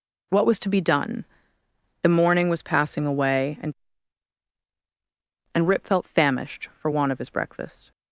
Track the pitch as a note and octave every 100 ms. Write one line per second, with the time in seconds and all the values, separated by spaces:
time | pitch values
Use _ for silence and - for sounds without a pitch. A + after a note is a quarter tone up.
0 | _ _ _ G3 A3 A3 G3+ G3 E3+ C#3+
1 | - - - _ _ _ _ _ _ _
2 | E3+ E3+ E3+ F3 F3 E3+ - D3+ D3+ -
3 | D3 C#3 C3+ C3+ C3+ D3+ D#3 - _ _
4 | _ _ _ _ _ _ _ _ _ _
5 | _ _ _ _ _ E3+ E3+ G3 - F#3
6 | - - D3 B2+ C#3+ - - _ D#3 D3
7 | C#3+ B2+ B2 - - - - - - _
8 | _